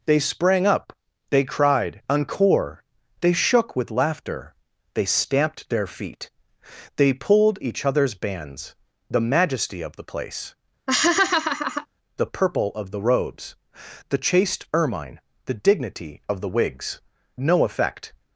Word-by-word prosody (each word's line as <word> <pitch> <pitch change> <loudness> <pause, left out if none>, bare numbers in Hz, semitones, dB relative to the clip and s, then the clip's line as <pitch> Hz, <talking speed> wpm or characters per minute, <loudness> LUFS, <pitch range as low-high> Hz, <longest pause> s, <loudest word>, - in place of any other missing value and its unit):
They 150 -1 +5
sprang 180 +6 +2
up; 200 - +2 0.4
they 135 0 +4
cried, 140 -5 +1
"Encore;" 145 - +1 0.4
they 175 0 +3
shook 230 +6 +3
with 125 -2 -2
laughter; 150 +6 -3 0.4
they - - 0
stamped 150 +3 +1
their 115 -4 0
feet; 85 - -10 0.6
they 140 -2 +4
pulled 205 +9 +4
each 125 +2 -5
other's 140 -4 +2
bands. 80 -8 -7 0.4
The - - +2
majesty 145 +11 +1
of - - -9
the - - -14
place, - - -8 1.6
the - - +1
purple 180 - -1
of 105 -3 -7
the 100 0 -6
robes, 125 +4 -1 0.5
the 140 - +1
chaste 185 +7 +2
ermine, 105 - -1 0.3
the - - -2
dignity 105 - 0
of 100 -2 -3
the 100 -3 -5
wigs, 90 - -2 0.4
no 170 +6 +4
effect. - - -3
140 Hz, 125 wpm, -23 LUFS, 105-175 Hz, 1.6 s, They